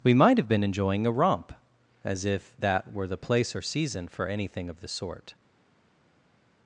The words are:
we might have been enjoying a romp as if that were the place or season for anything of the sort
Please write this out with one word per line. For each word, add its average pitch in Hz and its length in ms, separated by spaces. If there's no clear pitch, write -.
we 123 100
might 190 240
have 151 100
been 104 160
enjoying 98 420
a 120 60
romp 123 420
as 98 220
if 98 320
that 98 340
were 101 140
the 92 120
place - 380
or 98 60
season 104 460
for 92 180
anything 95 440
of 80 120
the 85 80
sort - 480